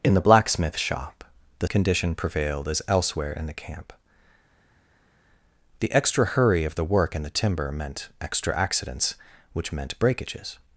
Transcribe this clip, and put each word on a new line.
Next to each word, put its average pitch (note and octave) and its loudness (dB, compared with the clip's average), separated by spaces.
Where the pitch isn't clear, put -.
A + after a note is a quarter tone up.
In G2+ 6
the F#2 6
blacksmith G#2 6
shop - -6
the - -2
condition F2+ 2
prevailed D2 -2
as D#2 -2
elsewhere E2 0
in D#2+ -6
the D#2 -10
camp. - -14
The - -2
extra C#3 2
hurry G2 2
of D#2 -4
the E2 -2
work F#2 2
in D2+ -2
the - -6
timber E2+ -2
meant C#2+ -8
extra - -4
accidents, - -4
which E2 -6
meant C#2+ -8
breakages. - -2